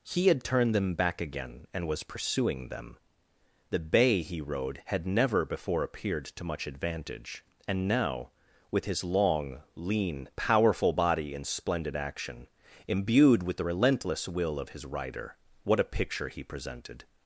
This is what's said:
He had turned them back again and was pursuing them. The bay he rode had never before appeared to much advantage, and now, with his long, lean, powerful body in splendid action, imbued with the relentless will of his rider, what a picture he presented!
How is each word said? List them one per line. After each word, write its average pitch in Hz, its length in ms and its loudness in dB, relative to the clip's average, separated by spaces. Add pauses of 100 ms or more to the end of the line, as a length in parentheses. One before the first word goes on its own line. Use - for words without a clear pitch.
He 180 240 2
had 151 160 4
turned 120 300 2
them 98 220 2
back 90 260 0
again 69 520 -8
and 87 140 -4
was 78 160 -2
pursuing 71 680 -2
them. 58 280 -12 (720)
The 90 100 0
bay 101 440 4
he 82 180 -6
rode 69 440 -4
had 87 200 -4
never 101 400 2
before 80 380 -2
appeared 78 420 -4
to - 180 -12
much 80 220 -6
advantage, 71 800 -8 (220)
and 95 200 0
now, 82 440 -2 (400)
with 101 140 0
his 95 180 -2
long, 80 580 2 (140)
lean, 87 600 -2
powerful 110 580 4
body 80 440 0
in 71 80 -6
splendid 78 520 -4
action, 69 520 -8 (400)
imbued 110 560 6
with 87 140 0
the 85 80 -2
relentless 92 680 2
will 82 300 -2
of 69 120 -6
his 73 140 -12
rider, 65 500 -8 (280)
what 101 180 4
a - 140 -2
picture 80 340 -2
he - 140 -10
presented! 64 640 -10 (200)